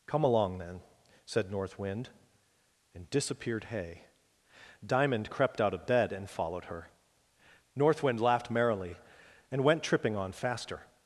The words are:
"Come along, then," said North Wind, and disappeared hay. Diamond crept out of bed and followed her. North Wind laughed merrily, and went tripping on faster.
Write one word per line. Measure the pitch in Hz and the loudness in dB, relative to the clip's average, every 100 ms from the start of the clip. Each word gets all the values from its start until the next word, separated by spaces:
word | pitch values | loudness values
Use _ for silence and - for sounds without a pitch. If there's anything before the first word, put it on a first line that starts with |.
"Come | - 151 | -2 2
along, | 147 117 98 92 | 4 4 2 -2
then," | 87 90 - _ _ _ | -10 -12 -16 _ _ _
said | - 113 98 | -4 -2 -2
North | 101 95 - | -4 -6 -6
Wind, | 98 101 131 - _ _ _ _ _ _ _ | -6 -6 -10 -16 _ _ _ _ _ _ _
and | 95 85 | -18 -2
disappeared | 143 - - 127 113 | -2 -2 -6 -4 -4
hay. | - 110 85 - - _ _ _ _ - - - | -4 -8 -8 -12 -20 _ _ _ _ -20 -20 -20
Diamond | 104 131 143 117 107 | 0 2 4 0 -2
crept | - 135 - | 2 2 4
out | 104 | 2
of | 90 - | 2 2
bed | 123 104 | 2 2
and | 95 98 | -2 -8
followed | - 82 87 - | -4 -4 -4 -8
her. | 85 - _ _ _ _ _ - - _ | -12 -12 _ _ _ _ _ -20 -20 _
North | 131 147 151 | 2 4 4
Wind | 143 113 | 2 4
laughed | 120 123 - | 4 2 2
merrily, | 117 120 104 90 90 - - - - _ | 2 2 2 -4 -12 -18 -20 -20 -20 _
and | 135 | 2
went | 135 160 | 4 2
tripping | - 165 120 | 2 0 0
on | 104 95 | -2 -4
faster. | - 127 117 - 90 - _ | -4 -4 -4 -8 -12 -14 _